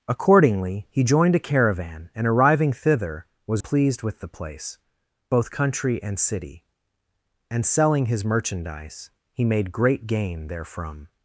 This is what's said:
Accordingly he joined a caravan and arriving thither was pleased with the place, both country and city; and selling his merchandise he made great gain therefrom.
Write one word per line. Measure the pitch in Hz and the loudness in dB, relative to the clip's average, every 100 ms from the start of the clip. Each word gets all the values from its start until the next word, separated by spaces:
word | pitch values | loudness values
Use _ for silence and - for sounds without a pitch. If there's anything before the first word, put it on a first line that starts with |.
| - | -6
Accordingly | 123 - 196 147 95 92 98 - | -2 6 8 8 4 -2 -6 -4
he | - | -2
joined | 123 147 175 | 2 4 4
a | 175 | 2
caravan | - 139 113 92 82 80 82 | 2 2 2 2 -6 -12 -12
and | 110 | -4
arriving | 117 117 135 151 156 | 0 4 4 4 0
thither | 127 156 143 87 78 - _ | 0 0 0 -2 -8 -14 _
was | - 110 | -4 -4
pleased | - 143 139 123 | 0 2 2 0
with | 110 - | -6 -8
the | 90 | -14
place, | - 80 76 - - _ _ _ _ _ | -10 -12 -10 -16 -16 _ _ _ _ _
both | 123 117 | 0 0
country | - 139 - 131 120 | -2 -4 -2 -2 -2
and | 104 98 | -4 -4
city; | - 101 76 73 _ _ _ _ _ _ _ _ _ | -4 -4 -8 -16 _ _ _ _ _ _ _ _ _
and | 117 | -4
selling | 113 - 156 147 120 | -2 2 2 2 0
his | 113 | -2
merchandise | 107 113 - 92 82 76 78 - - _ _ | 0 -2 -2 -8 -8 -12 -16 -18 -20 _ _
he | - | -4
made | 117 110 95 | 0 0 -2
great | 101 123 139 110 | 0 0 0 -4
gain | 110 98 82 78 | -4 -4 -6 -8
therefrom. | 85 78 - 80 76 73 _ | -10 -10 -10 -10 -10 -18 _